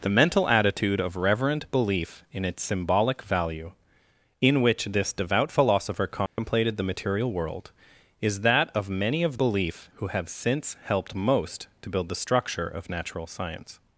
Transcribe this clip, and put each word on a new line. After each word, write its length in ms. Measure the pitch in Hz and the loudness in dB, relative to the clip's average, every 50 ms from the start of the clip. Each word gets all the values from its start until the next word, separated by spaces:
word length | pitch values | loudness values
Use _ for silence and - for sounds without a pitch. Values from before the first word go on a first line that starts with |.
The 80 | - 101 | 0 4
mental 400 | 101 113 143 175 - 196 180 - | 6 6 6 6 4 2 4 6
attitude 500 | 117 110 104 101 - - 113 98 98 95 | 4 6 6 4 2 2 0 2 2 2
of 160 | 90 90 90 | 0 -2 -2
reverent 540 | 92 90 98 104 113 131 139 151 151 - - | 0 2 2 2 2 2 -2 -2 -4 -4 0
belief 540 | - 131 120 101 98 90 82 - - - - _ | 0 0 2 2 0 -2 -2 -6 -10 -20 -20 _
in 120 | - 98 95 | -6 -4 -4
its 200 | 90 87 - - | -4 -4 -6 -6
symbolic 580 | - 104 92 90 82 92 101 110 127 131 - | -4 -2 -2 0 2 4 4 4 2 0 -6
value, 520 | - - 98 90 85 82 80 78 80 98 - _ _ _ _ _ _ _ _ _ _ _ _ _ | -4 -2 0 0 0 -2 -4 -6 -10 -14 -16 _ _ _ _ _ _ _ _ _ _ _ _ _
in 220 | 131 131 143 139 120 | 4 4 4 4 4
which 220 | 120 110 - - | 2 2 0 -4
this 280 | 104 98 104 95 - - | -2 0 0 -2 -2 -4
devout 380 | - 95 87 98 104 139 - | -6 -2 0 2 2 2 2
philosopher 560 | - - 139 120 101 98 - - 98 - 98 | 2 4 4 4 4 2 0 -4 -4 -4 -4
contemplated 680 | - - - 98 - _ - 113 - - 113 113 117 107 | -4 -2 -4 -4 -4 _ -6 -4 0 0 0 0 0 -2
the 120 | 101 98 92 | -2 -4 -4
material 420 | 92 - - 101 98 104 120 127 | -4 -4 -4 -2 -2 -2 -2 -2
world, 400 | 101 87 82 80 82 90 - - _ _ - - - - _ _ _ _ | -2 -4 -4 -4 -6 -10 -12 -16 _ _ -20 -20 -20 -20 _ _ _ _
is 220 | - 107 101 98 | -2 -2 -2 2
that 300 | 104 117 120 139 147 - - | 2 4 4 4 2 0 -2
of 160 | - 95 98 | -4 -2 -2
many 320 | 95 95 98 110 139 165 | -2 -2 0 0 0 0
of 200 | 170 160 131 | -2 -2 0
belief 540 | 113 131 123 101 98 92 82 - - - - _ | 0 0 2 2 2 0 -2 -4 -8 -20 -20 _
who 100 | - 104 | -8 -8
have 240 | 90 - 101 85 - | -4 -4 -4 -4 -6
since 460 | - - - 117 131 151 - - - - - | -12 -4 -2 0 0 0 -4 -10 -14 -12 -4
helped 300 | - 107 98 92 - - | -2 -2 0 0 -4 -6
most 520 | 92 95 117 139 113 80 - - - - _ _ _ | -2 2 2 2 2 0 -4 -10 -14 -16 _ _ _
to 80 | - - | -10 -4
build 180 | - 92 87 85 | -2 -2 -2 -2
the 60 | 90 | -6
structure 520 | - - - 123 127 - - - - 85 | -8 -2 2 2 2 2 0 -4 -4 -4
of 220 | - - 85 - - | -4 -6 -8 -8 -6
Natural 380 | 90 85 80 - - 87 82 | -6 -6 -6 -6 -8 -10 -10
Science. 540 | - - - 98 85 - - - - - _ _ _ _ | -10 -8 -8 -6 -6 -6 -10 -14 -18 -20 _ _ _ _